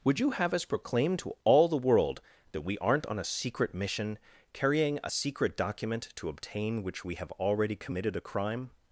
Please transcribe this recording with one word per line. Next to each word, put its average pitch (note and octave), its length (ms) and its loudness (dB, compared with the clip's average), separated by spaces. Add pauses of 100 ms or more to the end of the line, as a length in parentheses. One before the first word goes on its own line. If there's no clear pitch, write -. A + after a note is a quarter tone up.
Would E3 160 4
you C4 120 2
have F3+ 220 0
us F3 120 -2
proclaim C3 520 0
to - 160 -6 (100)
all C#3+ 240 8
the E3 100 0
world G#2+ 440 4 (320)
that - 80 -4
we F#2+ 180 -2
aren't C3 260 2
on G#2 140 -4
a F#2 40 -4
secret - 520 -4
mission, G#2 420 -4 (340)
carrying D3 520 0
a - 80 -6
secret - 480 -2
document, A2 580 -4
to - 140 -6
obtain G#2+ 560 -4
which F#2 200 -6
we F2+ 120 -6
have E2+ 160 -8
already G#2 420 0
committed F#2+ 400 -4
a F2+ 60 -2
crime? A2 500 -4 (220)